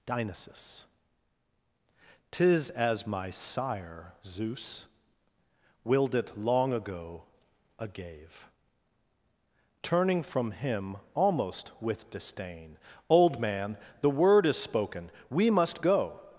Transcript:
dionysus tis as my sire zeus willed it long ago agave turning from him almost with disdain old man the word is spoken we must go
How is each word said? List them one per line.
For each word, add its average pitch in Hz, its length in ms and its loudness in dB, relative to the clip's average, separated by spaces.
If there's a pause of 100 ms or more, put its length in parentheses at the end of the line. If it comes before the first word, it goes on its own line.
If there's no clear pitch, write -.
dionysus - 800 -8 (1400)
tis 175 400 4
as 117 360 -2
my 95 240 -4
sire 87 840 -6 (120)
zeus 110 640 -8 (960)
willed 127 320 2
it 113 220 -2
long 123 360 2
ago 87 500 -8 (560)
agave 87 640 -14 (1400)
turning 180 400 2
from 117 300 -2
him 98 460 -4 (160)
almost 151 680 0
with 110 300 -4
disdain 85 680 -12 (320)
old 165 320 6
man 104 380 -2 (240)
the 147 80 4
word 185 360 6
is 143 120 2
spoken 92 520 -4 (200)
we 202 200 4
must 175 320 2
go 156 380 2 (180)